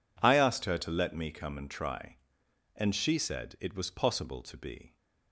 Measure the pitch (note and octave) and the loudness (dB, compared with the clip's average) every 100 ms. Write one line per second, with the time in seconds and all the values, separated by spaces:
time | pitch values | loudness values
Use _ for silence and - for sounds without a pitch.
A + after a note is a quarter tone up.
0 | _ - A#2+ C#3+ C3+ - - E2+ - E2+ | _ 4 6 8 6 2 0 0 0 0
1 | F2 D#2 D#2+ - D2+ C#2+ C#2 - D2+ B1+ | 0 -2 -6 -6 -8 -8 -10 -6 -6 -6
2 | - - _ _ _ _ _ - G#2 G2 | -10 -18 _ _ _ _ _ 0 0 2
3 | - D#3 - C2+ A#1 - F#2 F#2+ F2 - | 0 0 -2 -4 -8 -6 -6 -4 -6 0
4 | B2+ - D#2 C2 - - B1+ A#1 - _ | 0 0 -6 -8 -12 -12 -12 -12 -16 _
5 | _ _ _ | _ _ _